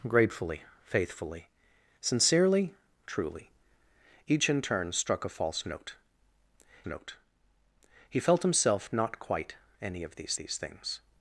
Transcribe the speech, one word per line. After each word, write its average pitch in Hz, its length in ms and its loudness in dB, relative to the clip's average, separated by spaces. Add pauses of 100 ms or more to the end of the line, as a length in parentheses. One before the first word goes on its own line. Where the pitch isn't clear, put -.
"Gratefully," 107 560 2 (180)
"faithfully," 85 680 -4 (520)
"sincerely," 185 720 4 (320)
"truly" - 460 -6 (760)
each 151 220 2
in 143 120 2
turn 92 320 -2
struck - 300 0
a 98 60 -4
false - 360 -4
note - 300 -10 (920)
note. - 300 -10 (920)
He 131 100 0
felt 170 220 4
himself 117 500 2
not 113 260 0
quite - 380 -4 (240)
any 90 240 -6
of 80 120 -12
these 78 200 -6
these - 200 -10
things. - 460 -10 (180)